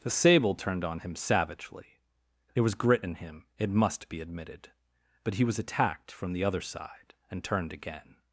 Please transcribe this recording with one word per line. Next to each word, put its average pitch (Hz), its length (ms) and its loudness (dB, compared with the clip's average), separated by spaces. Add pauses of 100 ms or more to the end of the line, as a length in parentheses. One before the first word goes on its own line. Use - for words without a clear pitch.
The - 80 -6
sable 143 460 6
turned 92 280 -4
on 82 180 -4
him 87 140 -8
savagely - 720 -2 (680)
there 123 80 4
was 110 120 2
grit 120 280 2
in 87 120 -6
him, 78 300 -14 (140)
it 107 100 0
must 104 400 2
be 82 120 -8
admitted. 80 500 -12 (520)
But 101 120 -2
he 117 100 4
was 117 140 0
attacked - 520 -2
from 90 220 -6
the 90 100 0
other 95 180 0
side - 520 -12 (160)
and 92 160 -8
turned 87 280 -2
again. 78 420 -12 (180)